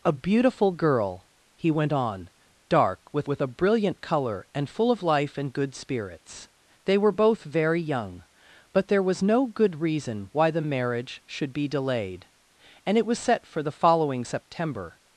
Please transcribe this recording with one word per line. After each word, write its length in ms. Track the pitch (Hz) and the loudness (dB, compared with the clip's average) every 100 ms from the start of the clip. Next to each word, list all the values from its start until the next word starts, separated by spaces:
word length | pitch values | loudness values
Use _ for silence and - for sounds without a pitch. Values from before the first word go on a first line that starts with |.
"A 80 | 175 | 0
beautiful 600 | 139 175 220 247 - 202 | -2 0 4 4 2 0
girl," 560 | 170 160 127 98 90 _ _ _ | 2 2 2 0 -4 _ _ _
he 140 | _ 165 | _ 0
went 240 | 156 151 | 2 0
on, 380 | 147 120 95 82 _ _ _ _ | 0 -2 -6 -14 _ _ _ _
"dark, 440 | 160 107 92 - | 4 4 0 -6
with 160 | 147 143 | -6 -4
with 160 | 139 | -2
a 60 | 139 | -4
brilliant 520 | 117 185 233 202 147 | 0 2 2 0 -4
color, 460 | - 160 127 98 - | -2 -2 -2 -6 -8
and 160 | 143 143 | -6 -6
full 220 | - 233 | 0 0
of 100 | 233 | 2
life 360 | 175 147 147 - | 2 0 0 -4
and 140 | 143 | -6
good 220 | 143 139 | -4 -4
spirits. 760 | - - 127 98 85 - - - _ _ _ | -6 -8 -6 -6 -12 -18 -20 -20 _ _ _
They 140 | - 202 | 0 2
were 120 | 208 | 2
both 320 | 196 214 220 | 4 2 2
very 400 | 151 160 156 170 | -2 0 0 0
young, 400 | 156 131 98 90 - _ - - _ | -2 -4 -4 -12 -18 _ -20 -20 _
but 140 | 196 190 | -2 2
there 160 | 202 | 2
was 220 | 185 185 | 2 0
no 240 | 196 233 262 | 2 2 0
good 320 | 208 214 151 | 2 0 2
reason 500 | 165 156 127 107 98 | -2 -2 -4 -8 -4
why 200 | 147 165 | 2 2
the 100 | 165 | 2
marriage 640 | 156 135 123 120 127 - _ | -2 -2 -2 -4 -6 -16 _
should 260 | - 143 | -8 -6
be 140 | 139 143 | -4 -4
delayed, 600 | 143 131 123 98 92 - _ _ _ - - - | -2 -2 -2 -4 -10 -18 _ _ _ -20 -10 0
and 100 | 220 | 0
it 120 | 214 | 0
was 100 | 240 | -2
set 260 | - 233 | 0 0
for 200 | - 165 | -2 -6
the 80 | 147 | -6
following 520 | - 170 165 151 127 | 2 4 4 2 -2
September." 800 | 120 131 _ - 165 110 85 - _ | -6 -8 _ -8 -6 -6 -12 -16 _